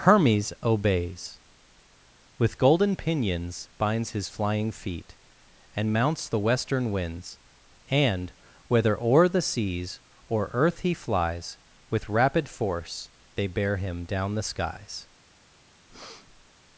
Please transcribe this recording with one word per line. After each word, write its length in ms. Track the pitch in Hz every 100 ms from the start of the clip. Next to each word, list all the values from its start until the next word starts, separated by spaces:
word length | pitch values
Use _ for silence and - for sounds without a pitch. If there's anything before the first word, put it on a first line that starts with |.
Hermes 460 | 180 208 139 107 104 -
obeys; 720 | 120 110 104 92 87 90 - - _ _ _ _ _ _ _ _ _ -
with 180 | 117 -
golden 380 | 131 170 202
pinions 720 | 190 - 160 107 87 87 - - _
binds 360 | 104 113 113
His 160 | 107 95
flying 420 | - 104 107 110
feet, 440 | - 95 82 - - _ _ - - -
and 180 | - 107
mounts 340 | 110 135 160
the 140 | - 110
western 540 | 104 123 - 135 120
winds: 480 | 98 87 82 - - _ _ _ _ -
And, 420 | 139 139 92 92 - - - -
whether 280 | 120 110 104
o'er 240 | 117 139 180
the 160 | 180
seas 560 | - - 101 87 90 - _ - -
or 220 | 113 87
earth 260 | 120 165 -
he 100 | 180
flies, 640 | 165 - 98 82 85 - - _ - _
With 180 | 110 -
rapid 400 | 107 135 170 143
force 600 | - 104 85 80 - - _ _
they 140 | - 98
bear 300 | 90 101 98
him 260 | 95 87
down 320 | 85 95 95 107
the 60 |
skies. 680 | - - 82 90 101 - - _ _ _ _ _ _ _ _ - - 453 - - _ _ _